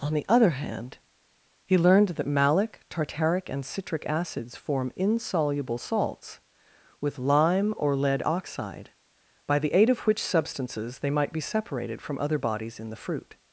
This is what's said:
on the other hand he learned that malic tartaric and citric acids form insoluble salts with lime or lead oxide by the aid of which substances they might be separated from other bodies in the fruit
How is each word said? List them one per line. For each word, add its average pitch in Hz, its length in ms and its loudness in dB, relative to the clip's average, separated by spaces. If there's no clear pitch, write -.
on 151 140 -2
the 147 120 0
other 233 220 6
hand 127 480 -4
he 185 140 2
learned 185 320 6
that 147 160 -4
malic 147 640 2
tartaric 160 600 -2
and 139 140 -4
citric - 440 -6
acids 151 480 -4
form 131 400 -2
insoluble 147 800 0
salts - 640 -4
with 143 180 -4
lime 165 580 2
or 143 200 2
lead 139 260 0
oxide 110 680 -6
by 143 140 2
the 143 140 0
aid 214 160 6
of 247 180 0
which 214 160 2
substances 127 760 -2
they 143 120 -2
might 147 220 0
be 156 80 -2
separated 117 600 -4
from 143 160 -6
other 147 220 0
bodies 113 400 -4
in 110 120 -8
the 113 40 -8
fruit - 400 -8